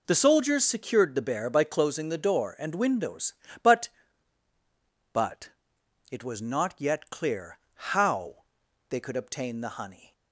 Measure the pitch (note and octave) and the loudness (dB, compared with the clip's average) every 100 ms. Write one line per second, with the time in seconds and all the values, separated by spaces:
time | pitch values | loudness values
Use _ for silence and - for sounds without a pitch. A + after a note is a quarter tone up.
0 | - E3+ C#4 D#4 C#4 C#4+ - G#3+ - A3+ | 0 4 6 6 4 0 0 -4 0 2
1 | F3 C3+ B2 A2 A#2+ C#3+ D#3 - D3+ C#3+ | 4 2 -2 -4 0 2 2 2 0 0
2 | D#3 D#3+ G3+ E3+ G2+ - D#3 E3+ C4 B3+ | -6 -2 0 0 -2 -6 -8 -2 0 0
3 | C#3+ - - _ - - A#3 A#3 - _ | -4 -6 -10 _ -20 2 6 6 2 _
4 | _ _ _ _ _ _ _ _ _ _ | _ _ _ _ _ _ _ _ _ _
5 | _ A2+ G#2 - - _ _ _ _ _ | _ -2 -2 -4 -20 _ _ _ _ _
6 | _ B2 B2 A2 A2+ C#3 F3+ - C#3+ D3+ | _ -10 -8 -8 -6 -4 -4 -4 -4 -4
7 | - - D#3 G#2 F2 - _ _ - F#3+ | -6 -4 -2 -2 -8 -20 _ _ -4 2
8 | G3+ G#2+ F2 - _ _ _ _ _ B2+ | 2 0 -6 -16 _ _ _ _ _ -8
9 | B2+ B2 A2 - B2+ A#2 A#2 - G2+ - | -4 -8 -6 -8 -6 -6 -8 -8 -12 -14
10 | - _ _ | -20 _ _